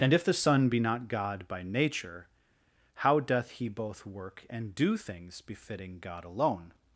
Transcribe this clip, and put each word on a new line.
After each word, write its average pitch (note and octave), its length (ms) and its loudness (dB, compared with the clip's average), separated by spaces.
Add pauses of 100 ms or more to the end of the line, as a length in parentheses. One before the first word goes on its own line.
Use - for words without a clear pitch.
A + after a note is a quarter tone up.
And C3+ 120 6
if E3+ 120 4
the F#3 80 4
Son C#3 340 6
be A#2+ 120 4
not A2+ 280 0
God G2+ 400 -4
by F#2 140 -6
Nature, F#2+ 640 -2 (680)
how D3 260 4
doth B2 320 0
He A#2+ 160 -6
both G#2+ 380 -8
work F#2+ 440 -12
and A#2 240 -6
do F3+ 220 2
things F2 460 -12
befitting F#2+ 580 -12
God F2 240 -10
Alone? F2+ 500 -2 (220)